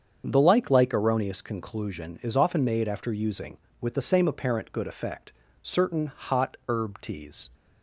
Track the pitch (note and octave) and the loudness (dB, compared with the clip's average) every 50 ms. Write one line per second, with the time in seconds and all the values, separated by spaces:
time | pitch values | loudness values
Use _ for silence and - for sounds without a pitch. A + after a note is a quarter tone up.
0 | _ _ _ _ - B2+ A#2 C3+ C#3+ E3 G#3 B3 - - C#3 B2+ B2+ B2 - G#2+ | _ _ _ _ -6 2 4 6 6 6 6 4 4 4 6 6 6 4 2 2
1 | G#2 A2+ A2+ A2+ G#2 G2 F#2+ - - - A2 F#2 - - - A2 G#2 G#2 F2+ E2 | 2 2 2 2 0 -2 -4 -6 -6 -6 -8 -8 -8 -8 -6 -6 -4 -4 -6 -6
2 | E2 E2 E2 - - A#2+ G#2+ C3+ D3 F3 - D#3+ C3 A#2+ A2+ A2+ A2+ G#2+ G#2 - | -8 -10 -10 -8 -6 0 2 2 2 4 2 0 0 2 2 0 0 -2 -4 -4
3 | - A#2+ A2 G#2 G#2+ A2 G2+ - E2+ - - _ _ _ _ _ - A#2+ - C3+ | -4 -4 -2 -2 -2 -2 -2 -4 -8 -10 -12 _ _ _ _ _ -6 -2 -2 0
4 | - - F#3 F3+ F3+ E3 C3+ - - C3 A#2+ A2 - - - A#2 G2 F2+ - - | 2 4 4 4 4 2 0 -2 -2 0 0 0 -2 -4 -6 -4 -4 -4 -6 -6
5 | - G#2 D2+ - _ - _ _ _ _ _ _ _ - - F3+ F#3 F3+ E3+ D#3+ | -6 -6 -6 -8 _ -20 _ _ _ _ _ _ _ 0 2 2 2 2 0 -2
6 | D3+ C#3+ - - - - C3+ B2+ C3 - - _ _ - A#2+ A2+ A2+ G#2+ G2 - | -2 -4 -6 -12 -4 0 2 2 2 0 -4 _ _ -2 -2 -2 -2 -4 -6 -10
7 | - - F#2+ D2+ D2 D2 - - - - - _ _ _ _ _ | -10 -8 -8 -8 -10 -10 -8 -8 -8 -8 -10 _ _ _ _ _